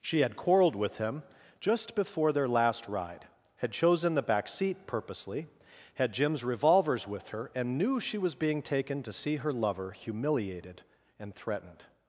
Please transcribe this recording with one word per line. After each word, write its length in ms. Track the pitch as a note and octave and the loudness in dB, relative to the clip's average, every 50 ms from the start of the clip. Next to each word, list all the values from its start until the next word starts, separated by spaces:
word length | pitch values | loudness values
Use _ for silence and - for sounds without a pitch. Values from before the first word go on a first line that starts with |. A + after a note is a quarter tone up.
She 180 | - - - D#3 | -4 0 2 2
had 160 | C3+ A#2 G2+ | 2 2 0
quarreled 400 | - - F3+ F#3 F#3+ F#3 E3 A2 | -4 2 4 6 6 6 4 4
with 220 | G2 G#2 G2 - | 2 -2 -2 0
him 260 | - A2 A2 B2+ D3+ - - - - - - _ _ | -2 -4 -2 -4 -6 -10 -14 -20 -20 -20 -20 _ _
just 360 | - F#3 A3+ A#3 - - - | 0 0 0 0 -2 -4 -2
before 380 | G#3+ F#3 - - E3 D#3 D#3 | -2 -2 -2 0 2 2 2
their 160 | C#3+ C#3+ C#3 | 4 2 2
last 400 | B2 A#2+ A#2+ A#2+ A#2 A2 - - | 4 4 4 4 4 2 0 -6
ride, 400 | - G#2 G2 F2+ E2+ E2+ - - - _ _ _ _ _ | -4 -4 -4 -4 -6 -10 -14 -18 -20 _ _ _ _ _
had 140 | _ - A#2 | _ -6 -4
chosen 420 | - - E3 E3+ F3 D#3+ E3 F3 E3 | 0 2 4 4 4 4 2 0 0
the 80 | D3 | 0
back 260 | A2+ - A2 G#2 G#2 | 2 2 0 0 0
seat 380 | - - - G3 F#3+ F#3 - - | -4 -4 -2 -2 -2 -2 -4 -8
purposely, 600 | - - A2 - - F#2+ - - G2 G2+ C#3 E3 D3+ _ _ - - - - - - _ | -6 -6 -6 -6 -6 -12 -10 -8 -8 -8 -8 -8 -10 _ _ -20 -20 -20 -20 -20 -16 _
had 180 | - C3 A#2+ G#2 | -2 -2 -2 0
Jim's 300 | A#2 C#3+ D3+ D#3+ C3+ A#2 | 0 0 0 0 -2 -2
revolvers 640 | B2 B2 G#2+ - D#3 F3 F#3+ E3+ D#3 C3 A2 - | -2 -2 4 6 6 6 6 6 4 0 0 -2
with 220 | G2+ G#2 F#2 - - | -6 -6 -8 -6 -8
her, 220 | - G#2+ B2 - - | -8 -8 -8 -6 -4
and 240 | B2+ B2 B2 B2+ | -4 -2 -2 0
knew 220 | C#3 F#3 B3+ C4+ B3 | 0 0 0 0 -2
she 180 | - - - | -4 -4 -4
was 160 | G#3 F#3 F3 C#3+ | -2 -2 -2 -2
being 280 | - D#3+ D#3 D3+ D3+ | 0 0 0 0 -2
taken 400 | C#3+ - C#3+ C3+ C3+ - C#3 C#3 | -2 0 -2 -2 0 -2 -4 -6
to 100 | B2+ A2+ | -4 -8
see 240 | G2+ - - D3 D#3 | -10 -6 -2 -2 -2
her 160 | D3 B2 D3+ | 0 -2 -2
lover 400 | C3+ A#2+ A2 G#2 F#2+ F#2 F#2+ F#2+ | 0 2 0 0 0 -2 -6 -8
humiliated 920 | G2 - - A2+ G#2+ A2 B2+ D3+ D3+ B2 G#2 G2 F#2 F2 E2 F#2 F#2 - - _ _ _ _ _ _ | -8 -10 -8 -6 -4 -2 0 0 0 0 0 -4 -6 -8 -10 -12 -16 -16 -20 _ _ _ _ _ _
and 180 | - G#2 G#2 G2+ | -14 -14 -14 -12
threatened. 480 | - - - G#2 G2 F2+ F2+ E2+ - - - _ _ _ | -10 -4 -4 -4 -4 -6 -12 -20 -20 -20 -20 _ _ _